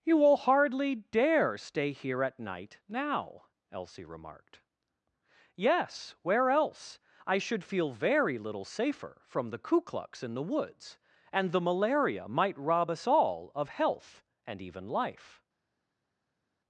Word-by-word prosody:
"You 330 Hz, 0 st, +5 dB
will 290 Hz, -1 st, +8 dB
hardly 275 Hz, +1 st, +3 dB
dare 260 Hz, +8 st, +2 dB
stay 145 Hz, -2 st, -3 dB
here 135 Hz, -1 st, -3 dB
at 130 Hz, -1 st, -3 dB
night 95 Hz, -3 st, -11 dB
now?" 275 Hz, +6 st, -4 dB, 0.3 s
Elsie 90 Hz, -2 st, -12 dB
remarked. 80 Hz, -2 st, -18 dB, 0.9 s
"Yes; -, -, 0 dB
where 235 Hz, +9 st, +3 dB
else? 295 Hz, +3 st, 0 dB, 0.3 s
I 190 Hz, -, +3 dB
should 195 Hz, 0 st, -3 dB
feel 170 Hz, -5 st, -2 dB
very 120 Hz, +1 st, +2 dB
little 105 Hz, -2 st, -8 dB
safer 260 Hz, -, -5 dB
from -, -, -5 dB
the -, -, -9 dB
Ku 335 Hz, -, +3 dB
Klux 330 Hz, -, -10 dB
in 120 Hz, -3 st, -7 dB
the 135 Hz, +7 st, -5 dB
woods, 290 Hz, -1 st, -5 dB, 0.3 s
and 190 Hz, -2 st, 0 dB
the 185 Hz, +1 st, +2 dB
malaria 210 Hz, +11 st, +1 dB
might 190 Hz, -5 st, +1 dB
rob 170 Hz, +4 st, +1 dB
us 170 Hz, +7 st, -5 dB
all 300 Hz, +3 st, +3 dB
of 145 Hz, 0 st, -3 dB
health -, -, -3 dB, 0.2 s
and 100 Hz, -2 st, -10 dB
even 95 Hz, +1 st, -13 dB
life." -, -, -5 dB
180 Hz, 140 wpm, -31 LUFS, -, 0.9 s, will